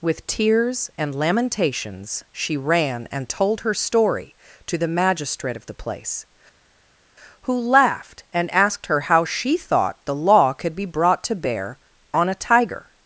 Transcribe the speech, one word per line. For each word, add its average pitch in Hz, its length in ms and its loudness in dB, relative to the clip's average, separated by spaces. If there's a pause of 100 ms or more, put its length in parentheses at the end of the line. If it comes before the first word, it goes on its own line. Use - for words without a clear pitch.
With 165 240 -2
tears 226 720 0
and 147 160 -4
lamentations 151 1160 -2
she - 260 -4
ran 139 540 -2
and 135 180 -8
told 208 320 -2
her 214 140 -2
story 202 600 0 (300)
to 170 120 -4
the 160 100 -2
magistrate 160 680 -2
of - 80 -16
the 107 80 -12
place, - 500 -8 (1200)
who 254 140 -2
laughed 247 760 2
and 175 200 0
asked 202 340 2
her 147 140 2
how 165 220 4
she 262 340 -2
thought - 480 0
the 143 100 -2
law 156 380 6
could 160 220 -6
be 196 100 -6
brought 170 400 2
to 220 120 -4
bear 117 420 -4 (340)
on 170 140 2
a 185 80 -2
tiger. 233 540 0 (160)